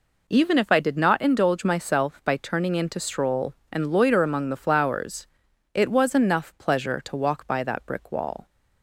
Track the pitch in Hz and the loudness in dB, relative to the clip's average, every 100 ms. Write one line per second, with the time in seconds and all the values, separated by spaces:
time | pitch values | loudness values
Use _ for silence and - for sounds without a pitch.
0 | _ _ _ 240 339 302 214 165 151 143 | _ _ _ 2 4 2 4 2 2 2
1 | 165 - 285 240 185 180 190 175 - 143 | 2 4 2 2 2 2 0 -2 0 0
2 | 139 - - 139 - 170 180 170 165 175 | 0 -4 -4 -4 -2 -4 -2 -2 -4 -6
3 | - - 135 131 139 - _ 156 151 175 | -8 -4 -2 -2 -6 -10 _ -6 -2 2
4 | 262 214 156 143 139 135 - 151 143 123 | 4 2 2 -2 -4 -4 0 2 2 -2
5 | - - - _ _ _ _ - 208 247 | -8 -14 -18 _ _ _ _ -2 0 2
6 | 262 277 214 165 - _ - 139 131 131 | 2 2 2 0 -4 _ -2 -2 -2 -6
7 | - 139 139 147 - 131 131 - - - | -6 -2 -2 -2 -6 -4 -4 -6 -8 -10
8 | - - 73 - - _ _ _ | -6 -6 -6 -10 -16 _ _ _